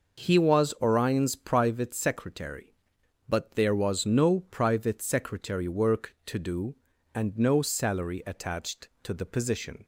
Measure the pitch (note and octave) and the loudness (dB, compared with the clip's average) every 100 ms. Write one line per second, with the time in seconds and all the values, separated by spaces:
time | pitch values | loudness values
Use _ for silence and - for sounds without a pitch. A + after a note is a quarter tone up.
0 | _ - - F3 D#3+ D3+ D3 - A#2 A2+ | _ -8 4 4 6 4 4 0 2 2
1 | B2 C3+ C3+ - - B2 A#2 A#2 B2 - | 2 2 0 -4 0 2 2 0 -6 -2
2 | D3 - F#2 - D2+ C#2 - _ _ _ | -4 -4 -12 -12 -12 -12 -16 _ _ _
3 | _ _ - A2 - - G#2+ G2+ G2+ F#2+ | _ _ -2 -2 -2 0 2 4 2 0
4 | G#2 A#2 D#3+ F#3 - - A#2 A2+ A2+ G#2+ | 2 4 4 2 -4 -2 0 2 -2 -4
5 | - C3 - G2 - F#2+ F2 F#2 A2 A2 | -4 -4 -4 -10 -6 -4 -4 0 0 0
6 | - _ - G#2+ F2 F2 G#2+ C#3+ _ _ | -4 _ -8 -6 -4 -4 -4 -8 _ _
7 | _ A2+ G#2+ G#2 A#2+ D3 C#3+ - A2+ F#2+ | _ -4 -4 0 2 2 0 -2 -2 -2
8 | F2 F#2 - F2+ F#2 E2+ - - - _ | -4 -6 -8 -10 -8 -6 -8 -14 -18 _
9 | - F2+ - B2+ A#2+ A2 - C#2+ | -10 -8 -4 -4 -2 -4 -6 -14